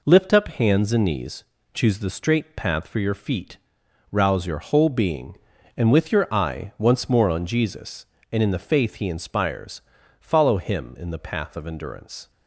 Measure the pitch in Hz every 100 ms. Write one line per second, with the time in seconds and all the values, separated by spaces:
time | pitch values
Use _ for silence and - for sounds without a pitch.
0 | - 180 - 208 202 - 113 98 104 117
1 | 98 69 62 - _ _ _ - 117 101
2 | 98 - - 156 - - 92 78 - 113
3 | 101 98 - 110 - - _ _ _ _
4 | _ 101 98 95 87 76 - 151 156 123
5 | 95 69 65 - _ _ _ - 113 147
6 | - 208 180 107 80 64 95 - 110 127
7 | - 120 101 82 87 120 110 - - -
8 | - _ _ 113 107 92 - 151 113 -
9 | 98 82 - 107 90 55 52 - _ _
10 | _ _ _ 160 143 98 - 92 60 60
11 | 85 80 - 80 73 82 78 80 76 50
12 | - - - _